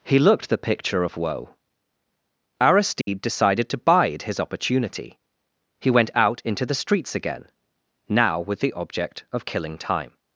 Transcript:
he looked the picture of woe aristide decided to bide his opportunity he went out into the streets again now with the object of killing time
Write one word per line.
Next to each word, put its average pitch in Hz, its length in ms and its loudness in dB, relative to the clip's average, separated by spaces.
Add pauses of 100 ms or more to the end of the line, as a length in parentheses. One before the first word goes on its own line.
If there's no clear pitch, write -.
he 135 160 4
looked 165 300 4
the 113 80 2
picture - 460 -2
of 87 140 -4
woe 78 380 -6 (1040)
aristide 135 640 2
decided 107 480 0
to 131 80 -4
bide 131 460 2
his 104 160 -4
opportunity 95 800 -4 (600)
he - 100 0
went 120 240 4
out 113 320 2
into 113 200 -2
the 135 100 -4
streets - 400 -2
again 95 300 -6 (640)
now 101 300 2
with 98 200 -4
the 143 140 -2
object - 580 -8
of 123 140 -6
killing 80 320 -6
time 76 340 -4 (240)